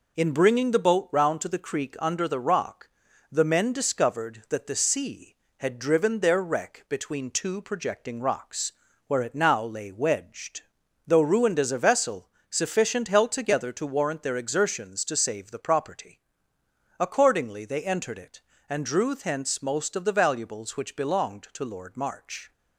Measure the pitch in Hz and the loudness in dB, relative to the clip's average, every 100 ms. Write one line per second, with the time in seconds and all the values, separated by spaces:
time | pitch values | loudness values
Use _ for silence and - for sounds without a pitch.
0 | _ - 165 143 196 240 254 226 180 185 | _ -2 0 6 6 6 2 4 4 2
1 | - 143 147 160 175 180 - 160 135 - | 2 2 2 2 -6 -6 -4 -4 -4 -4
2 | 160 170 165 139 127 175 - - - _ | -4 -2 -2 0 2 2 2 -12 -20 _
3 | _ _ _ 143 156 165 233 254 - - | _ _ _ 2 4 4 2 -2 -4 2
4 | 139 117 113 110 _ 143 - - - 277 | 0 0 -10 -12 _ -6 -4 -2 0 0
5 | 262 92 - _ _ _ 135 120 131 156 | -4 -10 -18 _ _ _ -6 -4 2 4
6 | 214 220 180 180 180 131 90 - _ 135 | 2 2 2 2 0 -4 -4 -20 _ -8
7 | - 143 131 - 190 190 202 190 208 196 | -4 -6 -4 -4 -4 -6 -8 -6 -4 -6
8 | - 117 131 110 - - - _ _ _ | -10 -4 -2 -4 -8 -8 -8 _ _ _
9 | _ 135 117 139 160 117 117 110 101 98 | _ 0 0 0 2 2 -2 -8 -12 -2
10 | 151 120 87 - - - _ _ _ _ | 0 0 -2 -16 -14 -16 _ _ _ _
11 | - 165 147 214 240 156 131 127 170 240 | 4 4 6 4 4 2 -2 2 2 2
12 | - 98 _ _ _ - 165 - 220 247 | -2 -8 _ _ _ -4 0 0 0 0
13 | 214 202 233 - 214 139 123 - 147 139 | 2 2 2 -2 0 0 0 -8 -4 -2
14 | 147 160 139 123 120 147 202 - 98 95 | -2 -2 -4 -4 -2 0 0 -2 -10 -8
15 | - 151 - 104 95 113 - 156 - - | -4 -2 -2 -4 -10 -12 0 0 0 -20
16 | - _ _ _ _ _ _ _ _ _ | -20 _ _ _ _ _ _ _ _ _
17 | 180 - 277 190 120 104 107 143 180 185 | -2 4 6 4 -2 -8 -6 -4 -2 -2
18 | - 98 90 - _ _ _ 147 143 156 | -4 -10 -14 -20 _ _ _ -6 0 2
19 | 254 285 185 139 135 - 135 151 147 190 | 2 -2 -4 -4 -4 -4 -2 -2 -4 -4
20 | 185 196 170 123 110 110 113 - 127 - | -2 2 2 2 -6 -10 -10 -8 -8 -6
21 | 139 190 131 104 - - 131 95 90 120 | -2 0 -2 -6 -18 -10 -8 -8 -12 -8
22 | 135 - _ - - _ _ | -8 -8 _ -16 -16 _ _